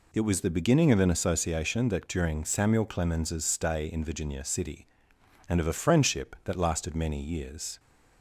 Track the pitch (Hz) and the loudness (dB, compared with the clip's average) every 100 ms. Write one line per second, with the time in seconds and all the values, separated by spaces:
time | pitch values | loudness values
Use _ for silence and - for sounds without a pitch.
0 | _ 110 107 95 98 85 85 139 165 104 | _ -2 0 0 0 0 4 6 6 6
1 | 92 82 95 82 - 80 80 117 123 90 | 6 4 0 0 0 -2 -2 0 0 -2
2 | - 92 85 78 80 - 104 110 101 - | -2 -2 0 -2 -4 0 2 2 0 -2
3 | 85 82 80 82 - - 85 80 78 80 | 0 0 -2 -4 -4 -2 -2 -2 -4 -4
4 | 78 80 76 69 - - 85 - - _ | -6 -6 -6 -6 -6 -6 -6 -10 -18 _
5 | _ _ _ _ - 87 80 80 - 165 | _ _ _ _ -2 0 0 0 4 4
6 | 127 - 64 - - 90 85 80 - 78 | 4 -2 -8 -10 -8 -2 0 -2 -4 -4
7 | 80 73 71 82 65 76 - - _ _ | -4 -4 -6 -6 -8 -10 -12 -12 _ _
8 | _ _ | _ _